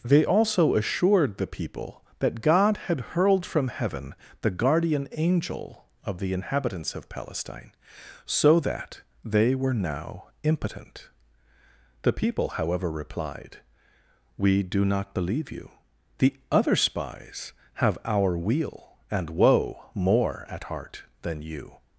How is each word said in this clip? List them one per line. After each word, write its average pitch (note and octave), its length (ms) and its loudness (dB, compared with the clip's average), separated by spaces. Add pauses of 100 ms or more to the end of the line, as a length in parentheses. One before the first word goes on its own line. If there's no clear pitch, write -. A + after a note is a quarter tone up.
They C#3 220 6
also F#3 500 4
assured D3+ 640 2
the G2 100 -2
people - 560 -8 (160)
that A#2 220 -2
God F#3+ 440 4
had D#3+ 160 0 (120)
hurled F#3+ 320 2
from C3+ 220 0
heaven D#2+ 480 -6 (260)
the G#2 100 2
guardian C#3+ 600 0
angel D#3+ 760 -2 (160)
of F#2 160 -6
the F#2+ 140 0
inhabitants F#2 640 -4
of - 140 -12
Palestine, - 640 -10 (520)
so - 340 4
that - 420 -4 (220)
they G#2+ 300 2
were C3 200 0
now E2+ 560 -4 (140)
impotent. - 680 -2 (920)
The A#2+ 120 2
people, G#3 380 -2
however, E2+ 400 -2
replied: D2+ 680 -8 (800)
"We G2 240 4
do G2 240 2
not G2 280 -2
believe G2+ 380 -2
you; - 180 -12 (460)
the - 180 4 (160)
other A3 260 4
spies - 760 -6 (220)
have A2 320 0
our G2 320 2
weal A2+ 580 -4 (140)
and F#2 180 -2
woe E2 680 2
more F#2 540 0
at F2 160 -10
heart - 400 -10 (160)
than D#2+ 220 -4
you." D#2 380 -10 (180)